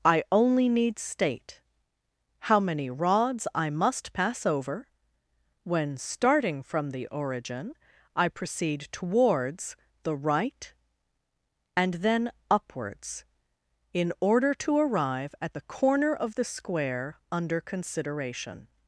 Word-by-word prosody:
I 160 0 +6
only 250 +5 +6
need 235 -2 +3
state - - -3 0.8
how 215 -2 +7
many 160 -9 -2
rods 210 - +2
I 160 -1 0
must 195 - 0
pass 210 +6 0
over 140 - -2 0.8
when, 160 -6 -1
starting 215 - +2
from 150 +1 -3
the 130 -2 -6
origin, 130 - -6 0.4
I - - +4
proceed 150 -4 -4
towards 185 - +1 0.3
the" 160 -2 -2
right" 150 - -1 1.0
and 180 0 +3
then" 225 +6 +2 0.2
upwards," 205 - -2 0.7
in 175 -1 +1
order 245 +9 +4
to 300 0 +1
arrive 145 - 0
at 165 0 -6
the 150 - -9
corner 280 +3 +2
of 225 -5 -4
the 245 - 0
square 145 - -4
under 170 -1 -1
consideration. 150 -7 -6
175 Hz, 115 wpm, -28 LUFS, 145-235 Hz, 1.0 s, how